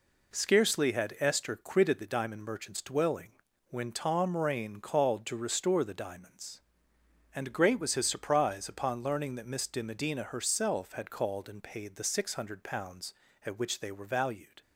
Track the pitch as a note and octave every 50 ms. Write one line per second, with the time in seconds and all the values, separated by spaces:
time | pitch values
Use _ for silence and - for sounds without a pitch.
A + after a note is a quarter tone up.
0 | _ _ _ _ _ _ - - - - G3 G#3 A3+ - - - D3+ C3 G#2 A#2
1 | G#2+ G#2 - - C#3+ C#3+ C#3 - - - A2 - _ - - F#3+ F#3+ D#3+ C3 -
2 | G#2+ G2+ - A#2+ A2+ A2+ G#2+ G#2+ G#2+ A2+ A2 G2+ - - G#2 - - - B2+ C#3+
3 | E3 E3+ C3+ F2+ - - _ _ _ _ _ _ _ _ - B2 A#2+ A#2+ A#2 -
4 | - D#3+ D#3+ E3+ F#3 F#3 F3 E3+ D#3+ D3+ C#3+ A#2+ A2 G#2+ G#2 G#2 - - - D3+
5 | C#3 C3 A2 G#2 A2 - B2+ A2+ A#2 A#2 - - - F3+ F#3 F3 C3 G#2 F#2 -
6 | A2 F#2 F2 F2+ F2+ - _ - - - - - _ _ _ _ _ _ _ _
7 | _ _ _ _ _ _ - C#3 C3+ C3 A#2 - E3 G3+ B3+ G3+ D#3+ B2+ - C3
8 | A#2 - - - - - D3 D3+ D3 A2 G2 G2 - - - - - C3 A#2+ A#2+
9 | A#2+ C#3 C#3+ D3 D3 C#3 B2+ A#2+ A2 B2 C3 B2 - - - B2+ A2+ A2 A2 A2
10 | C#3+ D#3 D3+ C3 G#2 - - A#2+ - - - - A3 G#3+ D#3+ G2 F#2+ - - -
11 | A2 - - - B2 G2+ G2 G2+ G2 - G#2+ G#2 - - - A2+ G#2 G#2 G2 -
12 | G#2 - - G#3 G3 - - - A#2 G#2+ G#2+ F#2+ _ - - A2+ F#2+ F#2 F2+ F#2
13 | - - - _ _ _ _ _ - A2+ G2 G#2+ A#2+ A#2+ - - - G2+ G2 G2
14 | G2+ G2+ C3 B2+ C3 C3 A2+ F#2+ D#2+ _ _ - _ _ _